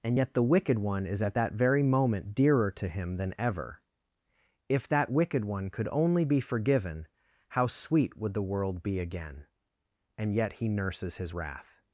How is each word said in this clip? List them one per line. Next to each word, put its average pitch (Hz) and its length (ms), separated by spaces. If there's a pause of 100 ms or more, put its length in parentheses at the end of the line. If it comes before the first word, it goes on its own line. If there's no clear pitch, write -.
And 120 140
yet 131 200
the 123 80
wicked 131 360
one 98 280
is 101 140
at 101 160
that 117 180
very 127 300
moment 127 520
dearer 135 380
to - 160
him 90 280
than 95 220
ever. 90 440 (840)
If 131 200
that 147 220
wicked 143 340
one 98 260
could - 200
only 170 340
be 143 160
forgiven 107 640 (440)
how 127 160
sweet 139 500
would 104 180
the 104 80
world 98 400
be 98 180
again! 82 460 (720)
And 107 160
yet 107 200
he 117 140
nurses 95 480
his 87 160
wrath. 80 500 (140)